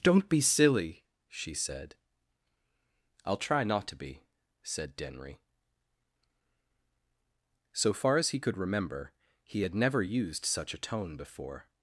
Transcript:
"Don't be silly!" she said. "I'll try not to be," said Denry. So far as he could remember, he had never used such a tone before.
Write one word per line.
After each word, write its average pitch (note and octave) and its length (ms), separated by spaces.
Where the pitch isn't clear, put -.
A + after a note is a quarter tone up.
"Don't F#3+ 260
be D#3 120
silly!" B2 640
she - 260
said. C#2+ 420
"I'll G2 120
try C#3+ 260
not G#2 260
to - 60
be," C#2 280
said D2+ 320
Denry. C#2 440
So - 200
far C3+ 240
as D#3+ 120
he C3+ 100
could A#2 180
remember, F2+ 560
he - 180
had F#2 160
never B2+ 260
used F#2+ 440
such - 280
a - 60
tone F#2 380
before. C#2 520